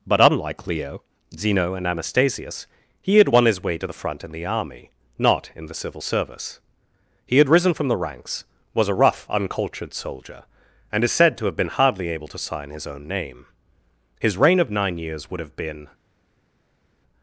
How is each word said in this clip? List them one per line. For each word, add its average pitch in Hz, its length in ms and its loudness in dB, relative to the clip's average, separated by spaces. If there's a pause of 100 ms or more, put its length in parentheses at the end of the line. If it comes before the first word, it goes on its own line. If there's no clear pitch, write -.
But 98 160 4
unlike 110 460 4
Leo, 76 340 -6 (340)
Zeno, 92 400 0
and 92 100 -6
Anastasius, 90 800 -2 (340)
he 202 160 2
had 196 120 6
won 120 180 6
his 98 160 2
way 87 160 -2
to 92 100 -6
the 87 60 -8
front 76 320 -8
in 80 80 -12
the 82 140 -8
army, 82 460 -6 (260)
not 117 380 2
in 80 100 -10
the 78 80 -12
civil 78 280 -8
service. - 600 -6 (680)
He 127 120 4
had 143 120 6
risen 170 240 6
from 143 140 -2
the 117 80 2
ranks, 76 480 -8 (300)
was 110 140 2
a 98 60 0
rough 104 360 2
uncultured 98 640 -4
soldier, - 500 -12 (480)
and 107 120 2
is 117 80 0
said 160 260 4
to 110 80 -4
have 85 100 -2
been 90 120 0
hardly 113 400 0
able 78 200 -6
to 90 100 -14
sign 73 320 -8
his 76 160 -10
own 73 220 -10
name. 71 380 -8 (760)
His 101 180 0
reign 175 220 6
of 139 100 0
nine 98 280 -2
years 80 320 -8
would 90 100 -6
have 76 160 -10
been 76 320 -8 (1300)